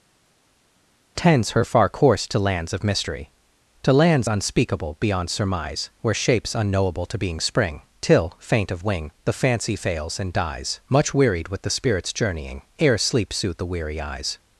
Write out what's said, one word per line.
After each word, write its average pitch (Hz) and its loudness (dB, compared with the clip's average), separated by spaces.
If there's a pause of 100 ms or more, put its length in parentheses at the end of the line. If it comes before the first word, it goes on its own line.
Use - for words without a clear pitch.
(1160)
Tends 151 4
her 113 2
far 107 4
course 120 4
to - -2
lands 95 -2
of 95 -6
mystery? 85 -2 (540)
To 143 4
lands 143 4
unspeakable 95 -2
beyond 92 -2
surmise, 80 -4 (120)
Where 110 0
shapes - 0
unknowable 95 0
to - -8
being 85 -4
spring, 92 -2 (200)
Till, 101 4
faint 110 -2
of 87 -6
wing, 85 -4 (120)
the 117 0
Fancy 117 -2
fails 80 -4
and 95 -6
dies 71 -4
Much 143 2
wearied 113 2
with 95 -6
the 104 -4
spirit's - -2
journeying, 76 -4 (160)
Ere 135 4
sleep - -2
soothe 90 -4
the 92 -6
weary 80 -6
eyes. 71 -8 (220)